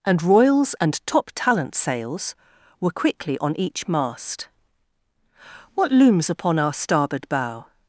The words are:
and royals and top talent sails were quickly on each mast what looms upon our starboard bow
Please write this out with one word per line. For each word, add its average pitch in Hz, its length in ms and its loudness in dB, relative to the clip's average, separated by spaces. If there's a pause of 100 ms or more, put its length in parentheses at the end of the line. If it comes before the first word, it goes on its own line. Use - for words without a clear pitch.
and 180 180 2
royals 254 580 4
and 156 240 -2
top - 300 -2
talent 208 400 -2
sails 123 600 -8 (440)
were 175 120 -2
quickly - 500 -4
on 151 160 -4
each - 320 -6
mast 143 600 -6 (1300)
what 349 180 0
looms 247 380 6
upon 170 280 -2
our 147 160 0
starboard 143 540 -2
bow 120 380 -6 (240)